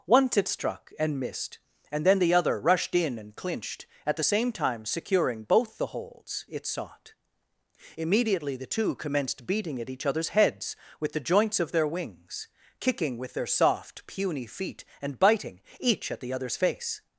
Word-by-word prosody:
Once 255 +5 +6
it 200 - +4
struck - - -3
and 155 -3 0
missed, 125 - -5 0.3
and 150 +2 -2
then 195 +1 +7
the 175 -1 +4
other 175 0 +4
rushed 180 -1 +3
in 155 -10 +2
and 105 0 -15
clinched, 180 -2 -5 0.2
at 150 - +1
the 155 - -2
same 225 +9 +3
time 115 - -2
securing 160 - +1
both 220 - +3
the - - -1
holds 475 +1 -7
it - - -8
sought. 445 0 -6 0.8
Immediately 170 - +2
the 130 +1 -8
two 220 +8 0
commenced 145 -3 -2
beating 180 - -2
at 115 - -6
each 130 +2 -7
other's 160 +4 +1
heads 215 0 +3 0.2
with 150 - -2
the 155 - -2
joints 205 - +3
of 170 - -1
their 160 -3 +3
wings, 175 +4 -6 0.3
kicking 160 - 0
with 130 +1 -8
their - - -2
soft, - - +2
puny 170 -10 -3
feet 190 - -7 0.2
and 140 -1 -5
biting, 195 - +4 0.2
each 235 -6 +2
at - - -5
the 125 0 -5
other's 130 -2 -2
face. 455 - -1
165 Hz, 180 wpm, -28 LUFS, 135-205 Hz, 0.8 s, then